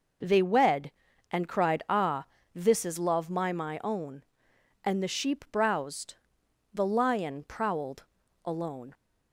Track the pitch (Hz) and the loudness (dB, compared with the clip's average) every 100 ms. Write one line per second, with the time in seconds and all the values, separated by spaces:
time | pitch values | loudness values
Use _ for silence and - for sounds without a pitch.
0 | _ _ 180 196 185 233 254 143 147 _ | _ _ 4 4 6 4 4 2 -4 _
1 | _ _ _ 180 175 - 170 160 - 208 | _ _ _ -4 -2 2 2 2 0 0
2 | 180 139 - _ _ 175 180 220 180 165 | 2 -2 -8 _ _ 0 2 4 0 -2
3 | 175 165 165 180 185 175 156 156 - 208 | 0 0 0 -2 -2 -2 -4 -6 -4 -4
4 | 147 139 _ _ _ _ _ _ - 190 | -6 -12 _ _ _ _ _ _ -2 0
5 | 185 - 269 277 - 214 220 180 139 - | -2 -2 -2 -4 -4 0 2 0 -4 -10
6 | - - _ _ _ _ _ 196 196 220 | -14 -18 _ _ _ _ _ -2 2 2
7 | 254 233 165 139 147 - 220 165 135 135 | 2 2 -2 -6 -12 -4 -2 -2 -4 -10
8 | _ _ _ _ - 165 170 135 123 - | _ _ _ _ -6 -4 -4 -6 -14 -20
9 | _ _ _ | _ _ _